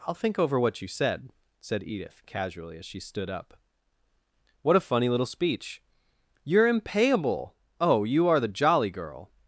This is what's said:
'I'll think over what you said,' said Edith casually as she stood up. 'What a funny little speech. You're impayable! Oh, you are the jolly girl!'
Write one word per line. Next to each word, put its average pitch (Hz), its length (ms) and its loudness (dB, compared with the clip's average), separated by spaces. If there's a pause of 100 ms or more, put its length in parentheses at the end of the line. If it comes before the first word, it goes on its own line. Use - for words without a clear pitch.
'I'll 170 60 -4
think 214 260 -4
over 143 200 2
what 117 220 0
you 98 60 -10
said,' 127 420 -4 (300)
said - 240 -4
Edith 92 420 -10
casually 85 520 -8
as 80 80 -16
she - 140 -14
stood 95 300 -8
up. 92 260 -10 (1040)
'What 160 140 4
a 190 40 6
funny 123 300 2
little 123 160 2
speech. - 560 -6 (640)
You're 202 240 4
impayable! 208 880 0 (240)
Oh, 139 240 4
you 143 240 2
are 165 120 4
the 117 100 2
jolly 127 440 2
girl!' 82 400 -12 (160)